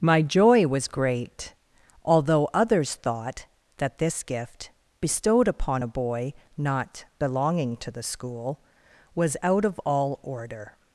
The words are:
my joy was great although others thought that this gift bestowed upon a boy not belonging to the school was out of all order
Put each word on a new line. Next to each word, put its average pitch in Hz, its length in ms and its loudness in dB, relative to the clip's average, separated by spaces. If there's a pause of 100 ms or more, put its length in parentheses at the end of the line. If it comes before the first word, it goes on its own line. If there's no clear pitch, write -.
my 160 200 4
joy 202 420 6
was 135 220 -2
great 127 640 -4 (500)
although 156 520 4
others 202 400 2
thought 117 500 -6 (320)
that - 220 -4
this 160 240 -2
gift - 480 -10 (320)
bestowed 220 440 2
upon 135 380 0
a 123 60 -4
boy 120 460 -4 (220)
not 135 500 -4 (120)
belonging 135 600 0
to - 120 -10
the 117 140 -12
school 123 560 -8 (560)
was 170 260 0
out 190 220 2
of 196 220 -2
all 139 360 0
order 117 540 -12 (200)